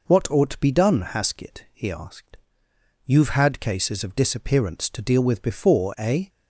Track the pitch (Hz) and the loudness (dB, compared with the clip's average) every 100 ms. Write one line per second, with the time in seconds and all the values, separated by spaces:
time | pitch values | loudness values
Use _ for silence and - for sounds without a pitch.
0 | - 185 - 151 139 - 139 135 196 143 | 4 2 4 0 0 0 0 4 4 2
1 | 87 110 101 - - - _ _ 107 80 | -2 -6 -6 -8 -16 -18 _ _ -8 -8
2 | 90 - _ - _ _ _ _ _ _ | -12 -18 _ -20 _ _ _ _ _ _
3 | - 139 143 139 143 - 120 95 - 101 | 2 2 4 2 0 0 -6 -4 -6 -6
4 | 98 113 131 120 - 143 101 80 - - | -6 -2 -2 -2 0 0 0 -6 -10 -8
5 | 107 127 123 117 113 - 196 127 92 - | 0 2 2 -2 -4 0 2 2 0 -6
6 | 110 143 196 _ | -4 -4 -6 _